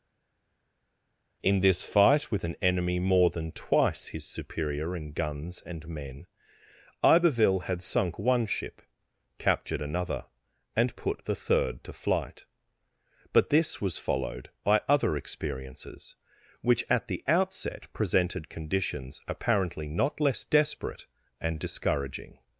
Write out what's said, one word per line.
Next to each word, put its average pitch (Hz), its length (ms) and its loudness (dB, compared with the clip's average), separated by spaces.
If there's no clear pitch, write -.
In 98 180 4
this 95 240 4
fight 117 460 4
with 101 120 -2
an 85 180 -4
enemy 90 380 0
more 92 320 4
than 80 220 -4
twice - 540 0
his - 200 -8
superior 78 680 -4
in 78 180 -6
guns 76 520 -6
and 82 220 -8
men 71 400 -8
Iberville 123 580 4
had 87 200 -2
sunk 95 380 -2
one 120 260 2
ship, - 380 -6
captured 85 420 0
another, 78 440 -2
and 120 180 2
put - 300 -4
the 104 100 0
third 69 500 0
to - 80 -10
flight; 82 520 -2
but 110 160 6
this 156 320 2
was 95 160 -2
followed 64 540 -2
by 104 240 2
other 120 300 2
experiences, 65 1000 -8
which 120 300 2
at 123 160 0
the - 200 -4
outset - 640 -2
presented 90 580 0
conditions 78 800 -4
apparently 90 600 -2
not 98 340 -2
less 143 220 0
desperate - 640 -2
and 82 180 -2
discouraging. 69 760 -4